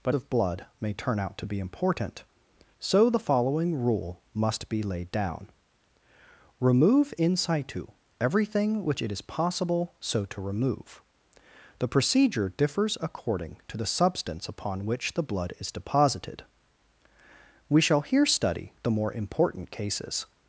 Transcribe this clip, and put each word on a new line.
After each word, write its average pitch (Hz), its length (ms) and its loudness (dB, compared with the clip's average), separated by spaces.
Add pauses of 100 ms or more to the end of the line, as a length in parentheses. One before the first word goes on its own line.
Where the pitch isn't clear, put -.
But 127 120 2
of 135 160 -2
blood 92 360 0 (160)
may 107 120 -2
turn 107 260 -2
out 98 200 -4
to 104 80 -6
be 101 120 -4
important, 104 680 -4 (540)
so 214 300 4
the 226 100 2
following 147 560 2
rule 107 460 0 (120)
must 110 360 -2
be 110 140 -2
laid 90 280 -6
down: 98 380 -4 (1080)
remove 160 600 6
in 170 180 2
situ - 540 -4 (280)
everything 208 640 0
which 147 200 -2
it 110 80 -4
is 98 100 -6
possible 175 800 -2
so 104 240 -2
to 98 160 -10
remove. 104 640 -4 (760)
The 127 100 -2
procedure 135 640 2
differs 196 480 0
according 92 580 -6 (120)
to - 80 -10
the 110 100 -4
substance - 600 -2
upon 98 380 -6
which 117 260 -4
the 170 100 -2
blood 92 360 -4
is - 120 -10
deposited. - 760 0 (1200)
We 156 140 6
shall 147 180 4
here 277 260 4
study 87 540 0
the 120 100 0
more 107 220 0
important 107 560 -2
cases. - 560 -6 (240)